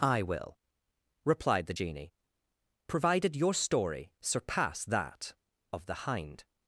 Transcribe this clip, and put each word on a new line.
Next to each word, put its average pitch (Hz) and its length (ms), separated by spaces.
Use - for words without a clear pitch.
"I 127 220
will," 87 340
replied 120 440
the 92 80
genie, 78 400
"provided 175 480
your 170 180
story 87 680
surpass - 640
that 98 500
of 87 140
the 90 80
hind." 85 380